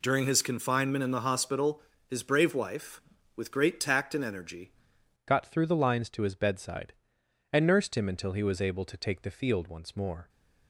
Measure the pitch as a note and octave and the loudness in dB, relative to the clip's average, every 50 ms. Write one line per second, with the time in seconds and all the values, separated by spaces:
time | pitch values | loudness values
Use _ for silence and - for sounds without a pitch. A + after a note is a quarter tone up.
0 | - B2+ C3 C3+ C3 C3+ C3+ - - - B2 A2 - C3 B2+ C3 C3+ C3+ C3+ C#3 | 2 2 2 2 2 4 2 2 2 0 -4 -4 -2 0 0 0 0 0 0 -2
1 | C3+ B2+ B2+ A#2+ A2+ C3 B2+ B2+ - - C#3 C3 C#3+ D3+ D3+ - - _ _ _ | -2 -2 -2 -2 0 0 0 -2 -2 -2 -2 0 0 -2 -2 -4 -16 _ _ _
2 | _ _ C3 A#2 - - C#3 C#3+ E3+ D#3+ - C3 A2 F#2 G#2+ D3+ - - - - | _ _ -8 -8 -2 0 4 4 4 4 2 -2 -4 -4 -6 -10 -10 -14 -18 -20
3 | _ - _ _ _ _ _ - A2+ - - C#3 D3 F3 - - - C#3+ C3+ C3+ | _ -20 _ _ _ _ _ -10 -10 -4 2 2 2 2 2 0 0 2 2 0
4 | C#3 - - D3 C3+ A2+ G2+ F#2+ F2 E2 F2 F2 F#2 - _ _ _ _ _ _ | 0 -2 -4 -4 -4 -4 -6 -8 -12 -12 -14 -16 -16 -18 _ _ _ _ _ _
5 | _ _ _ _ _ - C3+ - - - - E3 E3 D#3+ F3 D#3+ C#3 B2 A#2+ A#2+ | _ _ _ _ _ 2 2 2 2 0 0 0 2 2 4 4 4 4 2 0
6 | A#2 - - - G#2+ G2 G2 _ G#2 G2+ F#2+ F2+ - - E2+ F2+ - - _ _ | -2 -4 -2 0 0 0 0 _ 2 2 2 0 -8 -10 -10 -10 -10 -12 _ _
7 | _ _ _ _ _ _ _ _ _ _ - D3+ D#3+ E3 F#3 G3+ - - - B2+ | _ _ _ _ _ _ _ _ _ _ 2 4 6 6 4 4 2 0 -2 -2
8 | G#2 G2 F#2 - - G2 F#2 G#2 G#2 G2+ F#2+ F2 G2 F#2+ F#2 F#2+ F#2 - - - | 0 0 -2 -2 -4 -4 -2 0 0 0 2 2 0 -2 0 -2 -6 -8 -8 -6
9 | - G#2+ F#2+ - - F#2 - - C3+ B2+ A2+ F#2 E2 E2+ E2 D#2+ E2+ - - G2+ | -4 -4 -4 -4 -6 -12 -8 -4 0 0 0 0 -2 -6 -12 -14 -14 -10 -6 -6
10 | G2 F#2+ E2+ E2+ F2+ _ _ _ _ _ _ _ _ | -4 -4 -4 -8 -12 _ _ _ _ _ _ _ _